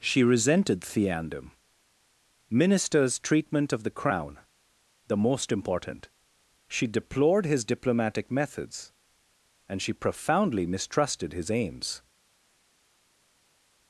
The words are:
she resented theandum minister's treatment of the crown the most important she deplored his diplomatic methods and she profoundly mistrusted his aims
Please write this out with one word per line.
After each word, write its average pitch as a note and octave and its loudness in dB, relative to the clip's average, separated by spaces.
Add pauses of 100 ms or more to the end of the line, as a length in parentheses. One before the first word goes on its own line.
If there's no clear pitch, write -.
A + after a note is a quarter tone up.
she - 2
resented A#2+ 4
theandum D#2+ -2 (960)
minister's D3 2
treatment D3+ 0
of A2+ -4
the G#2+ -2
crown D#2 -4 (680)
the A2+ 0
most A#2 0
important - -4 (580)
she - -2
deplored C#3+ 2
his C#3+ 0
diplomatic A#2 0
methods B2 -6 (760)
and G2 -6
she G#2+ -4
profoundly C3+ 0
mistrusted F#2 -2
his F2 -6
aims F2+ -4 (1900)